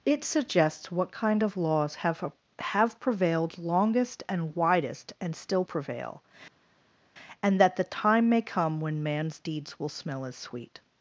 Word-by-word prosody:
It 290 0 +2
suggests 185 - +1
what 185 +1 -1
kind 215 -1 +1
of 205 -3 -1
laws 155 -3 +1
have 170 -1 -2 0.3
have 225 +2 +1
prevailed 170 -10 0
longest 215 +9 +1
and 165 -5 -3
widest, 170 -3 +1
and 170 -4 -4
still 185 +1 -1
prevail, 165 -5 -7 1.2
and 200 -1 +3
that 185 -2 +6
the 185 - +2
time 220 +5 +4
may 230 -1 +5
come 160 -7 -1
when 155 -1 -3
man's 150 0 -3
deeds 155 -3 -8
will 150 - -4
smell 135 -3 -7
as 125 -1 -9
sweet. 120 -1 -12
175 Hz, 155 wpm, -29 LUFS, 155-210 Hz, 1.2 s, that